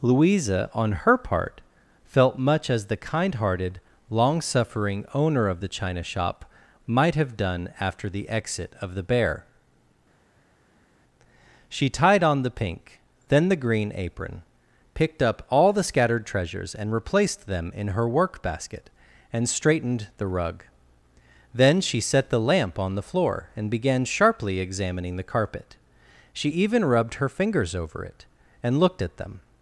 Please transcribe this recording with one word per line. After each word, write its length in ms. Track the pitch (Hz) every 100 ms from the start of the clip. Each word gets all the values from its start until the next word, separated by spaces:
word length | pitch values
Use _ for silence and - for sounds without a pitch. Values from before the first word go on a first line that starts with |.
Louisa, 640 | 120 127 170 202 123 95 107
on 200 | - 110
her 220 | 95 -
part, 460 | 247 - 85 - - _ _ _ _
felt 360 | _ 139 127 -
much 300 | 131 156 -
as 160 | 120
the 120 | 101 104
kind 380 | - 160 190
hearted, 440 | 127 107 90 92 92 _ _ _
long 320 | 110 127 160
suffering 640 | - 127 113 110 104 98 -
owner 340 | 139 156 143 104
of 140 | 87
the 80 | 95
china 340 | - 92 90
shop 420 | 85 95 90 - - - _ _ -
might 300 | 120 160 151
have 200 | 139 107
done 320 | 98 90 90 -
after 300 | 95 - 104
the 180 | 98 -
exit 420 | 110 - - 87 -
of 120 | 95
the 100 | 92
bear. 400 | 90 120 98 73 - _ _ _ _ _ _ _ _ _ _ _ _ _ _ _ _ _ _ _ _ _ _
She 180 | - 139
tied 360 | - 170 202
on 180 | 165 143
the 80 | 127
pink, 500 | - 98 - - _ _ _ _
then 200 | 143 180
the 80 | 180
green 360 | 123 110 104 92
apron, 460 | 90 - 87 87 - _ _ _ _
picked 280 | - 156 -
up 220 | 120 104 -
all 220 | 131 185
the 120 | 208
scattered 420 | 180 147 120 117 107
treasures 480 | 98 85 92 90
and 180 | - 104
replaced 540 | 113 - 196 208 - -
them 260 | 92 85 -
in 140 | 104
her 180 | 95 117
work 340 | 131 185 -
basket, 480 | 92 76 - - - _ _ - _
and 160 | 117 120
straightened 600 | - 156 160 120 120 104 -
the 100 | 101
rug. 360 | 90 85 87 - _ _ _ _ _ _ - _
Then 260 | 117 131 180
she 200 | - 120
set 300 | - 135 135
the 100 | 120
lamp 400 | 113 180 101 92
on 160 | 95 98
the 60 |
floor, 480 | - 180 151 - 85 -
and 140 | 107
began 340 | 113 135 127
sharply 560 | 127 - 220 226 104 92
examining 560 | 92 95 95 90 90 90
the 80 |
carpet. 520 | - 120 104 - - - _ _ _ - _
She 160 | - 147
even 340 | 165 202 240
rubbed 320 | 165 117 117 -
her 140 | 135
fingers 460 | - 202 185 87 92
over 280 | 80 85
it, 220 | - _ - _ _ _
and 160 | 120 139
looked 240 | 180 -
at 140 | 90 -
them. 240 | 90 95 _ _